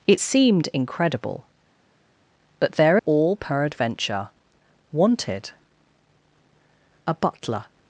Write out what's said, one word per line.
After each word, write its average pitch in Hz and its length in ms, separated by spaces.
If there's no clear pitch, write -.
It 196 120
seemed 240 560
incredible, 131 720
but - 140
there 165 320
all 156 320
peradventure: 117 920
"WANTED. 151 580
A 160 80
Butler. - 480